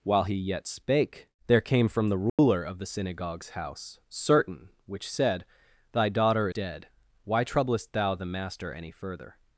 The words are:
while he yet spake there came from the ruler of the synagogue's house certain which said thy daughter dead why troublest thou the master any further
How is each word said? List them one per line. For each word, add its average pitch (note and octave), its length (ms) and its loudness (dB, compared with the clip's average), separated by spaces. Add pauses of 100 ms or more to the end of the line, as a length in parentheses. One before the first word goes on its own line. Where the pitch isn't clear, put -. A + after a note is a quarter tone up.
while G2 200 2
he G2 120 -2
yet F#2+ 300 -4
spake - 640 -2 (180)
there A#2 140 6
came B2 260 4
from G#2+ 220 0
the G2 80 0
ruler G#2 460 4
of F2+ 160 -8
the G2 60 -8
synagogue's F2 640 -8
house - 500 -10 (100)
certain - 600 0 (180)
which G2 220 -8
said G#2+ 360 0 (460)
thy A2 180 2
daughter A2 400 2
dead F2+ 400 -8 (360)
why A2+ 200 0
troublest B2+ 480 0
thou G2+ 220 0
the F#2 100 -8
master F#2 480 -8
any E2 200 -12
further F2+ 440 -12 (220)